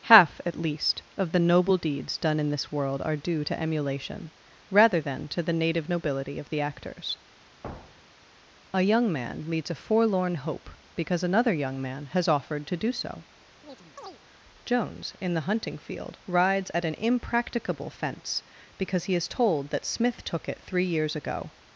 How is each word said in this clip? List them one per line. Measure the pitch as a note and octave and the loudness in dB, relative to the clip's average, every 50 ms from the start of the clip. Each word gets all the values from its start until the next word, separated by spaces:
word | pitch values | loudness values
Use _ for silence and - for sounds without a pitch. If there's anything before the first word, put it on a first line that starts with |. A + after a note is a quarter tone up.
| - | 8
Half | - A#3 G3+ E3+ - - - - | 10 10 10 10 8 -2 -6 -6
at | F3 - - | -4 -4 -2
least | E3 D#3+ D3 D3+ - - - - - - - | -2 -2 -2 -2 -4 -4 -4 -4 -12 -12 -4
of | - F#3+ D#3+ | -4 -2 2
the | E3+ F3+ | 4 4
noble | E3+ E3+ F3 F3+ F3 F#3+ F#3+ | 6 6 6 6 6 4 2
deeds | F3+ - D#3 C#3+ C#3+ D3+ D3 - | 2 2 -2 -2 -2 -4 -6 -6
done | - - D#3+ D3+ D3+ | -2 0 0 2 2
in | D3 D3 | 0 0
this | D3 C#3+ - - | 0 -2 -4 -4
world | - D3 C#3 C3+ C#3 C#3 - | -2 -2 0 0 -2 -2 -2
are | D#3 D#3 | -2 -2
due | D3 - F3 E3+ D#3 | -2 -2 -2 -2 -2
to | D3 - - - | -2 -2 -4 -2
emulation, | D#3+ D#3+ D#3+ D3+ C#3+ C#3 C3+ C#3 - - - - - D#3 - - - - - - - - | -2 -2 0 0 0 -2 -2 -4 -6 -8 -10 -10 -10 -14 -16 -20 -20 -20 -20 -20 -12 2
rather | F#3 G3+ A3 A3 F#3+ E3 | 6 6 6 6 6 2
than | D3 D3+ C3 C#3 D3+ D3 | 0 0 -4 -4 -6 -4
to | - F3+ | -4 -2
the | D#3+ F3 | 0 0
native | E3 E3 D#3+ E3 E3 E3 D3+ D#3+ | 2 2 2 2 2 0 0 0
nobility | F3 E3+ - D3+ C3+ C3+ C3+ - D3 D#3 | -2 0 0 0 -2 -2 -4 -4 -6 -8
of | D3 - | -6 -4
the | D#3+ D3 | -2 -2
actors. | C#3+ D3 C#3+ - - - - - - - - - - - - - - - - - - - - - - - - - - - - - - - - - - - - - - - - | -2 -2 -4 -6 -12 -12 -12 -8 -8 -8 -8 -8 -12 -20 -20 -20 -20 -20 -20 -14 -12 -12 -12 -12 -16 -20 -20 -20 -20 -20 -20 -20 -20 -20 -20 -20 -20 -20 -20 -20 -14 -4 0
A | F#3+ | 2
young | F#3 G3 G#3+ A#3 B3 G#3+ | 4 4 4 4 4 2
man | E3 C3+ A#2+ - - D#3+ D#3 | 2 0 -2 -4 -4 -6 -4
leads | D#3+ E3 D#3+ D3+ - | -2 -2 -2 -2 -4
a | D#3+ | -8
forlorn | - - - A3 A3+ A3+ A3 G3 F#3 F#3 F3+ F3 | -8 -2 2 4 4 4 4 4 2 2 0 -2
hope | D3 C3 D#3+ - - - - - - - - - | -2 -2 -4 -6 -6 -8 -16 -18 -18 -20 -10 -6
because | - D#3+ - F#3 E3 F3+ | -6 -2 0 0 0 0
another | F3 F#3 G#3+ A#3+ A#3+ F3+ | 2 2 2 4 4 2
young | D3 C#3 C3 C3+ C3+ | 2 0 -2 -4 -4
man | C3 C3 C3 C#3+ D3 | -6 -6 -6 -8 -10
has | B2+ - F#3 E3+ | -2 -2 0 2
offered | F3 D3+ C#3 - - D3+ D3 D3 | 4 2 2 0 -4 -6 -6 -4
to | - F3+ | -4 -4
do | E3 - A#3 | -2 -2 -2
so. | B3+ - - - - E3 E3 - - - - - - - - D4+ C4 - F3+ D#3+ - C#5 B4 G4 D4+ - - - - - - - - - - | -2 -2 -8 -8 -10 -12 -14 -20 -20 -20 -20 -20 -20 -20 -18 -18 -18 -18 -20 -20 -18 -16 -16 -16 -16 -18 -20 -20 -20 -20 -20 -20 -20 -18 -4
Jones | - B3 B3 F#3 C3+ - - - - - - | -2 0 0 0 -2 -6 -10 -12 -12 -10 -6
in | F#3+ F3+ F3 | -4 -2 -2
the | E3 C3 | 0 0
hunting | D#3 G#3+ A3+ - D#3+ D3 D3 | 0 -2 -2 -2 -6 -8 -8
field | - - F#3 - - - - - - | -8 -8 -8 -8 -8 -10 -12 -12 -8
rides | - F3 F3 F3+ F#3+ G3 G3 F#3+ - - | 0 2 4 4 4 2 0 -2 -2 -4
at | F3 E3 | -2 -2
an | D#3+ D#3 | -2 -4
impracticable | - - A#3 B3 A#3+ - - - A#3+ A#3+ - - A#3 - - D#3+ - - - | 0 0 0 0 0 0 0 -2 -2 -2 0 -6 -4 -2 -2 -4 -4 -4 -10
fence | - - - C#3 - E2+ - - - - - - - - - - - | -6 -4 -4 -4 -4 -6 -8 -6 -6 -6 -8 -10 -20 -20 -20 -20 -8
because | - F#3+ - - F3 - | -6 -4 -2 -2 -2 0
he | - F#3 | 0 0
is | F3 - - | 0 0 -4
told | - - B3 G#3+ E3+ C#3+ C#3 D3 | -2 0 2 2 2 0 -2 -2
that | - - - | -4 -4 -4
Smith | - - - A3+ B3 A3+ - - | -6 -2 0 0 0 0 -2 -8
took | - - E3 - - | -6 -6 -4 -4 -6
it | B2+ - | -8 -8
three | - - F#3+ F3+ F#3 | -8 -2 0 0 0
years | F3+ E3 D#3 D#3 D3+ - | 2 2 0 0 0 -2
ago. | D3+ - - - - - D#3 - - - - - | -4 -4 -4 -4 -4 -6 -8 -12 -18 -20 -20 -20